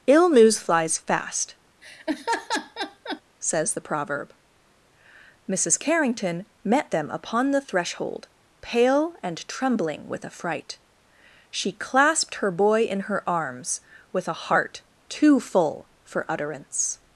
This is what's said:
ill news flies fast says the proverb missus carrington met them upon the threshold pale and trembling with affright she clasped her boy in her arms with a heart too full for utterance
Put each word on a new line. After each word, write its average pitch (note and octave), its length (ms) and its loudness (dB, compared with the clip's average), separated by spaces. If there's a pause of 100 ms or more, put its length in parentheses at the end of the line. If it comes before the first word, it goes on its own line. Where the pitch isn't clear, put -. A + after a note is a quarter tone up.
ill E4 220 6
news A3 280 8
flies E3 400 0
fast - 600 -4 (1800)
says D#3+ 340 -4
the D#3+ 100 -6
proverb C#3+ 520 -6 (1120)
missus F#3+ 300 -2
carrington A3+ 680 0 (200)
met B3 260 0
them D3+ 220 -2
upon A#3+ 400 -2
the C#4 100 0
threshold - 640 -4 (340)
pale C4+ 600 2
and F3 260 -6
trembling G#3 600 -2
with - 180 -8
affright - 540 -8 (720)
she - 200 -4
clasped - 640 2
her G3+ 160 -2
boy G#3 320 2
in G3 180 -2
her - 280 -4
arms C#3 500 -4 (320)
with F#3 160 -4
a - 220 -8
heart - 320 0 (260)
too D4 320 6
full D3+ 480 0 (160)
for - 260 -6
utterance D3+ 680 -6 (180)